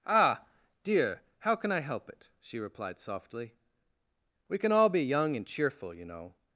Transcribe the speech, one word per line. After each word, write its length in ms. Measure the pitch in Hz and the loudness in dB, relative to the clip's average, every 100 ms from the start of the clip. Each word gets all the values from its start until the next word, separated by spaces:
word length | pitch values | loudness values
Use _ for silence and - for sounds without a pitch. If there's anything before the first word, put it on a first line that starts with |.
"Ah! 400 | - 214 160 107 - _ _ _ | 4 6 6 2 -8 _ _ _
dear, 380 | 196 202 117 90 _ _ | 0 2 2 -2 _ _
how 160 | 214 | -2
can 160 | 226 214 | 0 0
I 80 | 180 | -2
help 280 | 143 113 - | -4 -8 -8
it?" 200 | - - _ | -20 -20 _
she 200 | - 117 | -12 -10
replied 400 | 104 - 98 90 | -10 -8 -10 -10
softly; 560 | - 98 _ 117 117 _ _ _ _ _ _ _ _ _ _ | -10 -10 _ -12 -12 _ _ _ _ _ _ _ _ _ _
"we 100 | 202 | -2
can 140 | 214 | 2
all 180 | 214 220 | 6 6
be 140 | 180 | 4
young 320 | 131 143 156 | 2 2 0
and 100 | 131 | -2
cheerful, 480 | - - 143 - 92 | -6 -2 -2 -2 -12
you 120 | 85 | -12
know." 300 | 87 85 87 _ _ | -12 -12 -14 _ _